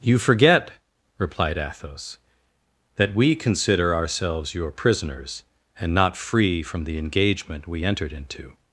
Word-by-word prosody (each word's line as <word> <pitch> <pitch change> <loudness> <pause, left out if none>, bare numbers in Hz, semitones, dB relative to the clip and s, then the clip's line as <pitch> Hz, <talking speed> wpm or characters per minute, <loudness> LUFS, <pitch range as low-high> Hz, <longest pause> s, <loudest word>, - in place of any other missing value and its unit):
"You 125 0 +4
forget," 120 -1 +5 0.5
replied - - -2
Athos, - - -10 0.8
"that 100 0 +1
we 130 +9 +4
consider 100 - +1
ourselves 80 -1 -3
your 85 -4 -5
prisoners 75 -2 -2 0.4
and 85 -1 -3
not 90 0 +3
free 95 -8 0
from 80 0 -8
the 80 0 -6
engagement 80 -1 -2
we 85 0 -6
entered 95 -5 -2
into." 70 -2 -13
85 Hz, 130 wpm, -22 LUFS, 80-100 Hz, 0.8 s, forget